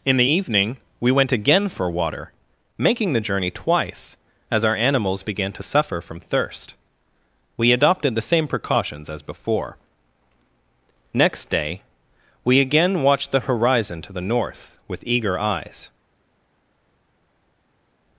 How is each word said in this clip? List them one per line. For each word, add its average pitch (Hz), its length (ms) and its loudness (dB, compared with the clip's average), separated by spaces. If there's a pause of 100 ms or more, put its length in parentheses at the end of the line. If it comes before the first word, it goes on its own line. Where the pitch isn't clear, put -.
In 131 140 2
the 123 80 4
evening 127 540 0 (240)
we 120 100 4
went 135 200 2
again 139 360 2
for 92 220 -2
water, 80 420 -4 (460)
making 190 360 0
the 117 80 2
journey 98 300 -2
twice, - 640 -4 (360)
as 110 120 2
our 110 120 2
animals 107 480 0
began 98 300 -2
to - 100 -10
suffer 92 400 0
from 85 180 -12
thirst. - 560 -4 (840)
We 120 140 4
adopted 135 420 4
the 110 80 0
same 160 260 0
precautions 101 600 -2
as 78 140 -8
before. 95 540 -4 (1400)
Next - 360 0
day 82 320 -2 (640)
we 127 140 6
again 156 420 2
watched 139 300 2
the 135 100 2
horizon 117 600 0
to - 100 -16
the 92 80 -4
north 101 560 -4 (100)
with - 180 -6
eager 110 340 0
eyes. 98 500 -4 (2250)